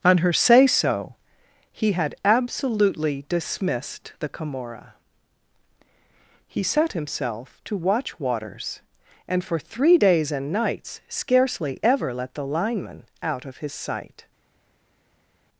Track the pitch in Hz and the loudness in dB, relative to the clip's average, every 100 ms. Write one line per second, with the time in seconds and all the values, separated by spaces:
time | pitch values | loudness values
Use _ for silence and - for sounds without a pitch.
0 | 180 185 175 170 - 240 269 - 139 101 | 6 4 2 0 6 8 8 2 0 -2
1 | 101 - _ _ _ _ _ - 214 180 | -4 -14 _ _ _ _ _ -2 0 0
2 | 156 - 196 233 247 - 262 214 202 - | -2 0 2 4 2 -4 -4 2 2 2
3 | 151 139 143 175 - - 185 123 - - | -2 -4 -2 -4 -4 -4 -2 -2 -6 -14
4 | - - 147 - 151 135 120 117 110 - | -18 -8 -8 -6 -6 -6 -8 -12 -16 -20
5 | _ _ _ _ _ _ _ _ _ _ | _ _ _ _ _ _ _ _ _ _
6 | _ _ _ _ _ 208 190 302 320 175 | _ _ _ _ _ -4 0 0 0 -2
7 | 147 - 127 110 131 _ - 202 170 220 | -6 -4 -4 -4 -10 _ -6 -2 0 0
8 | - - 135 113 107 95 - - _ _ | -4 -6 -2 -2 -4 -10 -12 -12 _ _
9 | _ _ - 180 - 165 - - 294 349 | _ _ -4 -4 -2 -6 -6 0 4 6
10 | 202 170 147 143 139 196 214 110 - - | 6 4 2 -4 -2 -2 -2 -4 -10 -18
11 | _ - - 254 262 - 147 131 226 262 | _ -12 2 2 2 -2 -4 0 0 2
12 | 156 123 127 - 139 156 214 226 107 82 | 0 -4 -6 -6 -2 -2 -2 -4 -6 -12
13 | - _ 170 131 139 - 147 - - 110 | -18 _ -6 -4 -8 -8 -10 -8 -6 -6
14 | - - _ _ _ _ _ _ _ _ | -8 -20 _ _ _ _ _ _ _ _
15 | _ _ _ _ _ | _ _ _ _ _